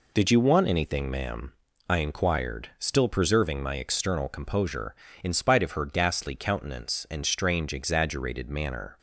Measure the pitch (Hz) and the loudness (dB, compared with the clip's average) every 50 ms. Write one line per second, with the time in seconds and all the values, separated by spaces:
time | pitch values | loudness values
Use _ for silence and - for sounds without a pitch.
0 | _ _ _ 107 101 - 120 117 120 135 156 185 190 - 90 82 73 - 73 71 | _ _ _ 2 4 6 6 6 6 6 6 6 4 4 2 0 0 0 -2 -4
1 | 69 67 65 65 65 62 58 58 62 65 _ _ _ _ _ _ _ - 90 85 | -2 -2 -4 -4 -4 -6 -6 -8 -10 -12 _ _ _ _ _ _ _ 0 0 0
2 | 76 73 - - - 90 80 69 64 60 57 57 - - _ _ - - - 139 | 0 -2 -2 0 0 2 2 0 -2 -4 -6 -10 -12 -14 _ _ -8 0 2 2
3 | 127 117 - 101 87 80 107 113 104 80 73 69 69 69 69 67 64 - - - | 2 4 2 2 2 4 4 4 2 2 -2 -4 -4 -4 -4 -4 -4 -4 -4 -2
4 | - 95 92 78 69 67 - 76 71 - - 101 98 87 - 62 53 50 - _ | -2 -2 0 0 -2 -4 -6 -8 -8 -2 0 0 0 0 -4 -6 -8 -8 -12 _
5 | - - - - - 90 87 - - - 131 123 92 78 - 82 73 71 - 87 | -20 -20 -18 -8 -6 -4 -2 0 2 4 4 4 2 0 -2 -6 -6 -2 0 0
6 | 87 87 82 - - 73 67 - - - 101 82 - 73 67 62 57 - - - | 0 2 0 -2 -6 -8 -10 -6 -2 -2 -2 -2 -4 -8 -10 -8 -6 -6 -6 -6
7 | - _ - 73 71 - - - 98 90 87 85 78 73 71 69 69 - 82 80 | -6 _ -6 -4 -2 -2 -2 0 2 2 2 2 0 -2 -6 -6 -2 0 2 2
8 | 80 80 73 69 65 62 60 62 64 60 71 73 76 69 62 58 50 - - _ | 2 2 0 -4 -4 -4 -4 -6 -6 -4 -4 -4 -4 -4 -4 -6 -8 -12 -14 _